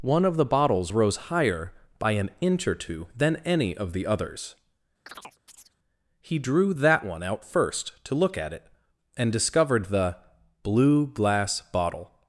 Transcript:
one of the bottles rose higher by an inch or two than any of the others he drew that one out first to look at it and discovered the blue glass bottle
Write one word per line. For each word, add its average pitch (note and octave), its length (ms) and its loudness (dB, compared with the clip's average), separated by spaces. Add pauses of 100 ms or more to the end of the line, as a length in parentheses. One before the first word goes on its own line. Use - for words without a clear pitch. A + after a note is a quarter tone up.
one D#3 240 2
of F3+ 100 2
the D#3 100 4
bottles A#2 480 2
rose G#2+ 360 2
higher G2 460 0 (260)
by G#2+ 120 2
an G2+ 180 0 (100)
inch F3+ 280 2
or F2+ 80 0
two E2 380 -10
than D3+ 240 2
any C#3+ 380 -2
of F#2+ 160 -6
the F#2 140 -4
others - 500 -4 (1700)
he D#3+ 180 -4
drew D#3+ 340 0
that D3+ 340 2
one E2+ 180 -8
out F#2+ 220 -6
first - 600 -4
to - 80 -4
look F3+ 240 0
at D#2 160 -6
it - 180 -20 (460)
and A#2 120 0
discovered B2+ 560 0
the F#2 300 0 (480)
blue C#3+ 420 4
glass G#2 540 0
bottle F2 560 -4 (120)